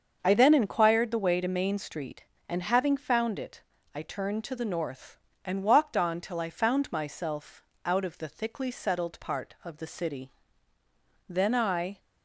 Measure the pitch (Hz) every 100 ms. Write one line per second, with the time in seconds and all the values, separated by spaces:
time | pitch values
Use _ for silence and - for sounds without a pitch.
0 | _ _ 180 202 269 302 202 - 214 226
1 | 233 226 190 180 180 185 190 202 - 156
2 | 135 - _ _ - 175 175 240 285 277
3 | - 240 233 175 120 - _ _ _ 147
4 | 160 - 196 214 - 240 226 170 143 131
5 | - - _ _ - 196 196 254 302 208
6 | 175 170 - 170 165 - 226 277 277 160
7 | 151 - 165 151 - - _ _ - 190
8 | 185 - 156 - 226 - 262 - - 180
9 | 170 - - 139 - - 175 151 160 -
10 | 170 139 131 _ _ _ _ _ _ _
11 | _ _ - 180 202 247 220 175 180 196
12 | _ _